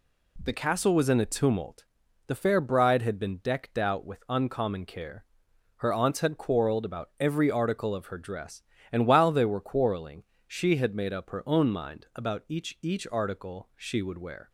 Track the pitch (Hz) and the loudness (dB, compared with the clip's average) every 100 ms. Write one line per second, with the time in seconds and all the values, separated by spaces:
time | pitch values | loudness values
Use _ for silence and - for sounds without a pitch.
0 | _ _ _ - - 120 151 175 202 170 | _ _ _ -8 -6 -2 -2 2 4 4
1 | 135 127 107 - 143 101 73 - _ _ | 4 4 2 2 2 2 -2 -14 _ _
2 | _ _ - 131 190 196 127 127 123 127 | _ _ -10 -2 2 2 2 4 6 4
3 | 117 101 101 92 127 131 - 117 101 98 | 2 -2 -4 -4 -4 -4 -4 -2 -2 -2
4 | - 98 - 127 127 - 110 95 90 - | -6 -14 -4 -2 -2 -2 -4 -4 -8 -10
5 | 78 71 _ _ _ _ _ _ 117 107 | -12 -12 _ _ _ _ _ _ -2 2
6 | 127 135 156 151 - 123 113 110 107 87 | 2 2 -4 -4 0 2 2 0 -4 -10
7 | 82 _ 147 147 147 120 117 110 110 98 | -12 _ -2 2 2 2 0 -2 -4 -6
8 | - 90 85 90 71 - _ _ - 117 | -8 -14 -10 -10 -10 -16 _ _ -4 0
9 | 117 143 165 147 113 101 - 135 123 90 | 6 8 6 4 2 0 -2 0 0 0
10 | 78 76 - _ _ - 180 156 123 101 | -8 -16 -20 _ _ -2 0 2 0 0
11 | 98 95 - 98 - 160 143 95 71 80 | -4 -4 -6 -10 0 2 2 0 -6 -14
12 | - - 117 104 _ 160 - - 160 196 | -16 -8 -6 -6 _ -8 -8 -8 -6 -6
13 | - 117 101 98 95 90 - _ - 117 | -4 -2 -2 -4 -10 -12 -14 _ -4 -2
14 | 95 87 87 60 - | -2 -8 -10 -14 -16